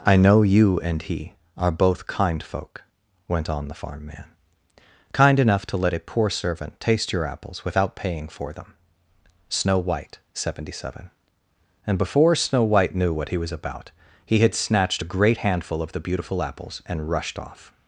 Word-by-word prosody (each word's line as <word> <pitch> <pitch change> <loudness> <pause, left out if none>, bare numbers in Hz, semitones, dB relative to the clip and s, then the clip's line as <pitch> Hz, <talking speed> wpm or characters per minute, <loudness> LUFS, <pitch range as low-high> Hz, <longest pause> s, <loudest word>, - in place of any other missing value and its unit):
I 100 -2 +7
know 100 +3 +8
you 100 -2 +5
and 85 -2 -3
he 80 - -7 0.2
are 90 0 +1
both 90 +2 +1
kind 85 -6 -1
folk,' - - -11 0.5
went 85 -3 -2
on 75 -2 -4
the 70 - -10
farm 75 +1 -11
man;' 80 +1 -14 0.9
kind 140 0 +6
enough 105 -6 +3
to - - -3
let 90 -1 0
a 85 - -2
poor 110 +6 -1
servant 85 -5 -4
taste 110 -1 0
your 90 -3 0
apples 75 -4 -9
without 95 0 0
paying 85 -5 -5
for 80 - -9
them.' - - -16 0.7
Snow 95 -1 +1
White 90 -4 -4 0.2
seventy - - -6
seven" - - -11 0.8
And 100 -3 0
before 145 - +5
Snow 135 -6 +2
White 100 -4 +3
knew 90 -2 +1
what 75 -2 -5
he 90 - -2
was 85 -1 -4
about, 80 -2 -9 0.3
he 110 - +3
had 115 0 +4
snatched 95 -5 +1
a 85 0 -7
great 105 +5 +3
handful 90 -5 -2
of 80 - -8
the - - -6
beautiful 90 -1 -3
apples - - -10
and 80 -2 -5
rushed 80 -3 -3
off. - - -14
90 Hz, 180 wpm, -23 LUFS, 80-105 Hz, 0.9 s, know